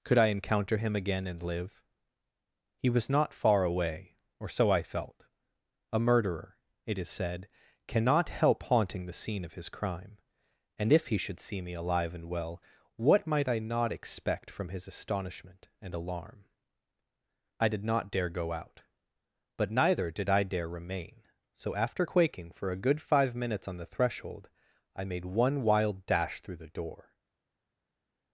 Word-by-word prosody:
Could 125 - +4
I 115 -2 +9
encounter 105 +1 +1
him 110 0 -1
again 95 -1 -1
and 85 -1 -7
live? 85 +3 -5 0.9
He 130 - +2
was 120 -1 +2
not 145 +2 +3
far 105 -3 +5
away, 85 -3 -2 0.2
or - - -7
so - - +4
I - - +5
felt. - - -8 0.7
A 110 - +3
murderer, 115 -9 +2 0.3
it 105 - -2
is 90 - -4
said, 90 0 -4 0.4
cannot 130 +9 +4
help - - +3
haunting 95 -6 +2
the 90 -1 -7
scene 100 -5 -3
of 80 - -13
his 85 -2 -7
crime, 105 +1 -6 0.6
and 105 +5 +1
if 160 +1 +7
he 110 - +1
should 95 -1 -4
see 100 -3 -5
me 90 0 -8
alive 85 0 -1
and 85 -1 -10
well, 85 -1 -5 0.3
what 155 - +5
might 150 -3 +2
I 120 -3 +2
not 115 +1 0
expect - - -4
from 100 -3 -7
his 95 0 -8
astonishment 95 -1 -6
and 95 -4 -11
alarm? 85 +3 -7 1.1
I 115 - +5
did 105 -1 -3
not 115 -2 0
dare 90 -3 0
go 85 -1 -3
out. 80 - -9 0.8
But - - 0
neither 85 - +3
did 100 +4 -3
I 100 +1 +6
dare 90 -4 -3
remain, 90 +6 -8 0.3
so - - -6
after 115 - +1
quaking 160 - +2
for 95 - -4
a 90 - -3
good 135 +10 +2
five 140 -5 +4
minutes 120 -4 -3
on 95 -2 -6
the 85 - -8
threshold, 125 +5 -2 0.4
I 95 - -5
made 90 -2 -5
one 120 +9 +2
wild 105 -3 +3
dash - - +1
through 90 - -9
the 80 -1 -15
door. 80 0 -9
100 Hz, 165 wpm, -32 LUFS, 90-115 Hz, 1.1 s, I